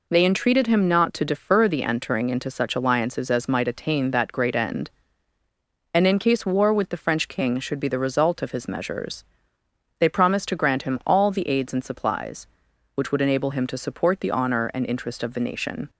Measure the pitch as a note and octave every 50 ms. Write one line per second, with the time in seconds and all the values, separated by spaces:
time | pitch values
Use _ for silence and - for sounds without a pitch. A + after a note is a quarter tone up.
0 | _ _ E3+ E3+ F3+ F#3 F#3+ - - B3 B3 C4 B3 A3+ A3+ G#3 F#3+ F3 F3 E3+
1 | E3+ - - - D#3 D3 D3 - _ _ F#3+ G#3+ A3+ G#3 E3 C3+ - - A#2 A#2+
2 | - - B2+ A2 B2 B2+ B2 B2+ - C3 - - B2 A2 - B2+ B2+ B2+ B2 A#2+
3 | A2+ B2 - - B2+ B2+ B2 A#2+ - - C3 B2 B2 A#2+ A#2 - - D#3 D#3 C#3+
4 | C3 C3 C3 B2 A#2 - - - B2 B2 A#2+ A#2+ A2+ E2+ - - - - _ _
5 | _ _ _ _ _ _ _ _ _ _ _ _ _ _ _ _ _ _ - E3+
6 | F#3 F#3+ G3 G3 - A#3 A#3 A#3 - G3 F#3 G3 G#3 G#3 G#3+ G#3 G3 _ - -
7 | _ - D#3 D#3 - _ - - C3+ B2 B2 C3 - - D3 C#3 C#3+ C#3 C3+ B2+
8 | C3 C3+ B2+ D3 D#3 E3+ F3 - C#3+ - - B2+ - - F#2 F2 - - E2+ -
9 | - - - - _ _ _ _ _ _ _ _ _ _ _ _ _ _ _ _
10 | E3 D#3+ - - F#3 F3+ G3 G3 - - F#3 E3 D#3+ C#3+ C3 C3 - C3+ C3 B2
11 | - - E3+ G3 G3+ G#3 F#3+ G3+ - - C3+ C3+ C3 - - B2+ - - A#2+ -
12 | - A2 F#2+ - - A1 - - - _ _ _ _ _ _ _ _ _ _ -
13 | C3+ - - C3+ C#3 C#3 C3+ C3+ C#3 C#3 C#3 C3+ B2+ - - B2+ - B2+ - -
14 | - F3 G3 - - F#3+ - C3 B2+ B2+ B2+ A#2 A#2 - - B2+ B2 - A#2+ B2
15 | - B2 A#2+ - - A#2 B2 B2 A#2+ A#2+ - - - - - - B2 - _